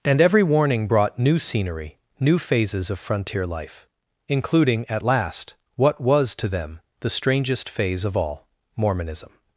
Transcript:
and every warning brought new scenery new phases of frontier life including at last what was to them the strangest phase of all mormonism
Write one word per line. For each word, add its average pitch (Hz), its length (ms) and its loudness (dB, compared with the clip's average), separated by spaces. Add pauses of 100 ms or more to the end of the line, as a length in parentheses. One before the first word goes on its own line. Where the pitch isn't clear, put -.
and 139 160 2
every 180 220 6
warning 147 460 2
brought 104 340 2
new 139 180 4
scenery 85 600 -4 (240)
new 156 160 4
phases 107 520 0
of 98 100 -4
frontier 98 460 -4
life 80 400 -10 (440)
including 131 580 0
at 107 160 -4
last 110 540 -2 (200)
what 139 240 0
was 131 360 2
to - 120 -4
them 80 320 -6 (200)
the 117 100 -4
strangest 131 580 -2
phase 92 380 -2
of 98 100 -4
all 76 320 -4 (280)
mormonism 90 560 -4 (240)